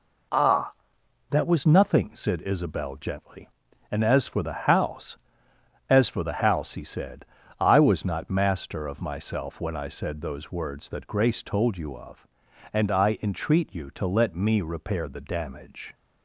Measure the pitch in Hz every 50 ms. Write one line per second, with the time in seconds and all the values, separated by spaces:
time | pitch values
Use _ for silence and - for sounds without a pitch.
0 | _ _ _ _ _ _ - 135 147 135 107 73 - - - _ _ _ _ _
1 | _ _ _ _ _ _ 139 147 147 160 175 147 - 156 151 185 202 - - 127
2 | 87 - - - - 107 92 82 - 98 98 85 87 78 - 78 73 69 69 73
3 | - - 76 76 _ - - - - _ _ _ _ _ _ _ _ _ - 107
4 | 110 107 127 139 - - - 104 85 80 - - - - 165 190 - - - -
5 | - - - _ _ _ _ _ _ _ _ _ _ _ _ _ _ _ 135 135
6 | 123 - - 104 85 80 71 - 110 107 95 78 73 - - - 73 - - -
7 | 73 65 65 - - _ _ _ _ - - _ 87 92 110 147 156 123 95 -
8 | - 90 82 80 - - 95 98 98 98 95 90 - - - 80 76 73 71 -
9 | 87 78 71 71 - - 85 73 67 71 - - 87 82 80 76 69 71 - -
10 | 95 82 76 76 78 80 71 73 73 - - 87 82 73 71 71 - - - 80
11 | - - - 104 110 120 113 - - - - 101 113 120 98 87 78 73 65 60
12 | - - - _ _ _ _ _ _ _ _ - - - - 107 107 95 101 95
13 | 98 107 110 - - 104 92 - - - 147 175 160 - - 85 71 69 _ -
14 | 101 90 92 110 117 101 80 87 98 110 110 107 87 78 85 80 _ - 104 87
15 | 80 69 64 69 69 - 87 85 80 69 64 - - - - - - - - _
16 | _ _ _ _